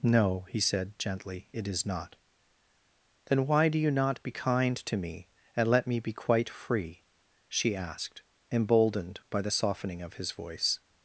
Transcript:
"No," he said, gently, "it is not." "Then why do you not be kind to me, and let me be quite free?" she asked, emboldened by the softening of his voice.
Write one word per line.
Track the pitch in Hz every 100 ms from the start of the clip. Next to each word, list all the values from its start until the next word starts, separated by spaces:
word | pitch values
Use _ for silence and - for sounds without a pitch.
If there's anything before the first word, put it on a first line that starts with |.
"No," | 120 117 101 92 92
he | 110
said, | - 98 95 -
gently, | 104 95 95 92 -
"it | 117 101
is | 90
not." | 101 90 85 - _ _ _ _ _ _ _ _ _ _
"Then | - 135 135
why | 151 160
do | 156
you | 151
not | 135 135 131
be | 127
kind | - 131 127 127 123
to | - 104
me, | 87 82 - _ _
and | - 113
let | 123 127
me | 120
be | 113
quite | 107 - 117 117
free?" | - - 117 82 87 _ _ _ _ _
she | - 120
asked, | 98 87 80 - - _ _ _
emboldened | 117 107 113 110 104 90 95 _
by | 101
the | 101
softening | - 104 95 98 87
of | 87
his | - 92
voice. | - 85 82 - - _ _